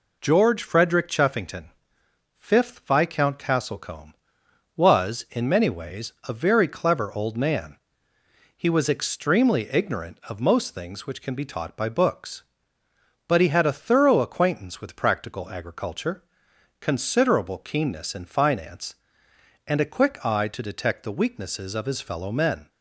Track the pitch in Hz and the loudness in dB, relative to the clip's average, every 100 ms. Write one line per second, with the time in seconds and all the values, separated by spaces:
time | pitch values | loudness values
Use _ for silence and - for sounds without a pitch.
0 | _ _ - 165 226 226 - 165 170 175 | _ _ 2 4 4 2 2 2 4 2
1 | 170 - 139 123 90 92 69 _ _ _ | 0 2 2 0 -8 -12 -14 _ _ _
2 | _ _ _ _ - 220 240 - - 139 | _ _ _ _ 2 2 2 -10 0 2
3 | 170 - 143 139 - 127 - 101 - 78 | 2 2 0 0 -2 -2 -2 -10 -10 -14
4 | 76 _ _ _ _ _ _ - 180 110 | -16 _ _ _ _ _ _ 4 6 6
5 | 95 117 - 123 120 190 202 87 82 95 | 2 -6 -8 -4 0 2 2 -2 -10 -10
6 | 113 _ - 113 165 226 165 - 165 156 | -12 _ -10 -4 0 2 0 0 0 0
7 | 101 107 110 113 143 135 76 73 _ _ | -2 -2 -4 -2 -2 -2 -6 -20 _ _
8 | _ _ _ _ _ _ 170 165 143 135 | _ _ _ _ _ _ 0 2 2 -2
9 | - - 143 185 254 147 101 131 104 92 | -4 -4 2 4 4 2 2 -2 0 -6
10 | 85 - - 104 135 240 - 95 87 98 | -6 -14 -12 -2 2 2 0 -10 -10 -10
11 | - 131 - 127 143 - 82 - 110 117 | -10 -10 -8 -8 -6 -6 -8 -4 -4 2
12 | 175 - - - _ _ _ _ _ _ | 0 0 -16 -16 _ _ _ _ _ _
13 | _ _ - 170 180 160 156 135 - 254 | _ _ 0 2 4 4 2 -2 2 4
14 | 285 190 117 - 180 170 92 - 101 - | 6 4 2 0 0 0 -12 -12 -14 -2
15 | 117 95 - - 87 92 82 - 90 90 | 0 0 -4 -10 -10 -10 -10 -8 -8 -4
16 | 156 190 _ _ _ _ _ _ - 135 | -6 -6 _ _ _ _ _ _ -2 -2
17 | - 233 254 151 90 92 - 147 156 78 | 0 2 4 2 0 -10 -4 -4 -2 -4
18 | - 92 90 - 147 113 76 90 - - | -8 -10 -4 0 2 0 -6 -14 -16 -16
19 | _ _ _ _ _ _ - 147 147 - | _ _ _ _ _ _ -4 -2 -2 2
20 | 277 - 117 104 107 - 107 - 120 - | 0 2 -2 0 -2 -4 -8 -2 -2 -2
21 | 113 107 240 - 92 - 95 107 113 131 | -6 -2 -2 -2 -10 -8 -8 -6 -6 -8
22 | - 85 95 120 160 80 78 _ | -6 -6 -4 0 0 -2 -10 _